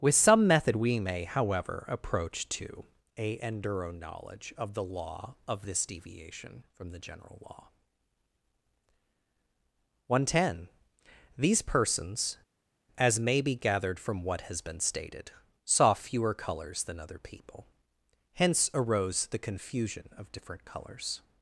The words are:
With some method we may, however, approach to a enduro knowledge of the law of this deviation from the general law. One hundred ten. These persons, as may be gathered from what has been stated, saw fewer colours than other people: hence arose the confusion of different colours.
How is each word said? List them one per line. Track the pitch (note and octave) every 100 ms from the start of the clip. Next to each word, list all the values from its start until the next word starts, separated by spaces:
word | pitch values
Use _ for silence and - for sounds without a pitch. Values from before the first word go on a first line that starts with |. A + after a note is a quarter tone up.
With | C#3
some | C#3 - A3+ G#3
method | D#3 -
we | G#2+ A#2 A#2+
may, | F#2 F2+
however, | F2 C3+ G#2+ F#2 - F2+ -
approach | B2 - F#2+ E2 - -
to | - - - - _ _ -
a | G#2+ A#2
enduro | A#2 A2 G#2 G2 F2
knowledge | E2+ D#2+ E2 - G#2 - -
of | G#2+
the | G#2
law | F#2 F2+ D#2+ E2 B2 - -
of | G#2
this | G2 F2
deviation | - F2 E2+ F2+ D#2+ - - B2 -
from | _ F2+
the | E2+
general | E2 D#2+ - -
law. | - - - _ _ _ _ _ _ _ _ _ _ _ _ _ _ _ _ _ _ _ _ _ _ _ -
One | B2
hundred | C3+
ten. | E3 F3+ E2+ F2+ _ _ _ - - _ -
These | D3+ A3
persons, | - C#3+ A2 - E2 A2 - - _ _ _ _ _ -
as | B2 A2
may | A#2 C#3
be | C#3
gathered | B2 A2+ G2+ F#2+ F2+
from | - G2
what | F2+ F2
has | - F2
been | E2+ E2
stated, | - D#2+ D#2+ - - - _ _
saw | - - B2+
fewer | G2+ - B2 A2+
colours | G#2 - D#2+ D#2+ -
than | - E2
other | D2+ F2
people: | - E2 - - - _ _ _ _ _ _
hence | - F3+ D#3+ -
arose | - A#2 G#2+ F#2+ F2+ -
the | A2+
confusion | - F#2+ - B2+ A2 - - -
of | G2+
different | - - F2
colours. | - - - - - - _ _